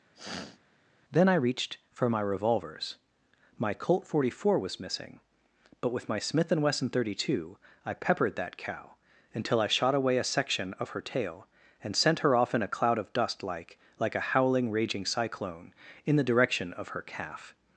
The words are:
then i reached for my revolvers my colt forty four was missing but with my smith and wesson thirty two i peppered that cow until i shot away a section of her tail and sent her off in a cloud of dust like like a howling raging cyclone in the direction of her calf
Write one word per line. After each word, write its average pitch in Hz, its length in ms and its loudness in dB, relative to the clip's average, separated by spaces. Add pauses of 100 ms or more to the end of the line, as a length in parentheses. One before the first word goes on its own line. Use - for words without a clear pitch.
(1080)
then 180 200 6
i 185 60 6
reached 127 420 0 (120)
for 123 200 0
my 113 100 2
revolvers 98 800 -2 (600)
my 107 160 -2
colt - 320 0
forty 139 300 0
four 202 240 2
was 92 200 -6
missing - 420 -10 (580)
but 120 140 0
with - 160 -6
my 107 100 0
smith 170 320 0
and 156 100 4
wesson 139 280 0
thirty 113 400 -2
two 95 280 -4 (280)
i 107 80 -4
peppered 131 420 0
that 90 220 -6
cow 78 380 -10 (380)
until 113 280 2
i 101 60 2
shot 131 280 2
away 131 220 4
a 113 60 0
section 104 560 -2
of 120 100 -6
her 98 120 -6
tail 98 460 -6 (340)
and 104 140 -6
sent 160 240 2
her 135 160 4
off 120 180 4
in 117 80 2
a 95 120 -4
cloud 120 240 2
of 101 160 -6
dust - 280 -2
like 87 380 -8 (200)
like 107 160 0
a 92 200 -2
howling 131 340 4
raging 107 360 -2
cyclone 95 680 -6 (300)
in 147 140 4
the 131 100 4
direction 117 460 2
of 98 160 -10
her 87 140 -8
calf - 520 -10 (220)